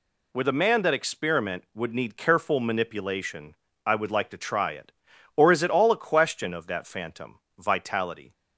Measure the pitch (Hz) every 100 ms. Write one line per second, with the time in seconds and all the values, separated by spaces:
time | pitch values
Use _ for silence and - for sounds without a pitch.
0 | _ _ _ 120 131 135 196 233 180 135
1 | - - 156 156 101 90 _ 107 117 117
2 | 120 - - 165 - 139 117 113 113 107
3 | 95 95 - 80 76 _ _ _ - 107
4 | 104 104 98 98 - 107 90 71 - _
5 | _ - - - 156 165 170 170 226 214
6 | - 156 160 - 98 87 82 87 - 95
7 | 82 - 64 _ _ _ 95 95 - 101
8 | 90 76 67 _ _